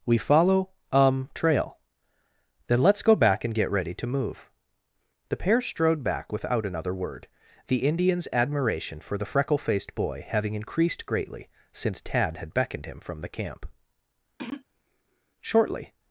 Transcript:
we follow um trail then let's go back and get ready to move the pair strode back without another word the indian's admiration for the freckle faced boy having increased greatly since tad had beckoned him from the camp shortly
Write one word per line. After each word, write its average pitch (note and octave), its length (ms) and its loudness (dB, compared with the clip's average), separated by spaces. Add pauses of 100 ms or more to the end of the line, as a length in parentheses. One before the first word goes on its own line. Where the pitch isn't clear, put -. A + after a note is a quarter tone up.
we A#2 140 4
follow F#3 540 4 (200)
um C3+ 440 4
trail D#3 420 0 (880)
then A#2+ 140 2
let's F#3 220 4
go A3 120 6
back G#2 280 2
and A#2 100 -4
get G#2+ 160 0
ready F2+ 240 -2
to A#2+ 140 -6
move B2+ 420 -6 (800)
the - 80 0
pair A3+ 240 2
strode D#3+ 420 0
back E2+ 300 -2
without A2 340 -2
another F2+ 300 -2
word E2 320 -6 (400)
the B2 180 2
indian's F3 460 2
admiration A#2+ 680 -2
for - 160 -6
the G2+ 80 -2
freckle C#3 360 0
faced - 360 -2
boy E2 340 -4
having G#2+ 260 -2
increased E3 520 -2
greatly F2+ 420 -4 (240)
since - 300 -4
tad F#2 340 -2
had D#2 160 -10
beckoned D2 320 -2
him C#2+ 160 -12
from D#2 200 -10
the F2 80 -8
camp - 360 -8 (1800)
shortly - 500 0 (200)